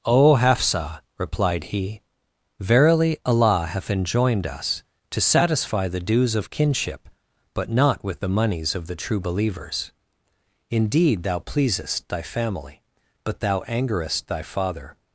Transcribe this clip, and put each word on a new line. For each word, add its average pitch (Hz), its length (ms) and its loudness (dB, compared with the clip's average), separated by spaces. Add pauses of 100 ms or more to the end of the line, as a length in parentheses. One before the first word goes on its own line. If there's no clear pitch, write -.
'O 139 320 6
Hafsah!' 113 640 0 (160)
replied 87 480 -2
he, 104 380 -6 (560)
'verily 156 680 4
Allah 110 400 4
hath 90 240 -6
enjoined 104 560 0
us - 380 -6 (260)
to - 100 -4
satisfy 131 680 2
the 90 120 -2
dues 110 340 2
of 107 160 -2
kinship, - 580 -2 (460)
but 95 140 -4
not 123 360 2
with 95 180 -6
the 95 80 -4
monies 95 480 0
of 85 120 -6
the 87 80 -6
True 104 240 -4
Believers. 92 720 -4 (760)
Indeed, 113 540 2
thou 90 160 -2
pleasest" - 680 -4
thy 85 120 -4
family, 92 600 -6 (420)
but 107 160 -4
thou 98 280 0
angerest 117 600 -2
thy 80 140 -4
father.' 82 560 -6 (160)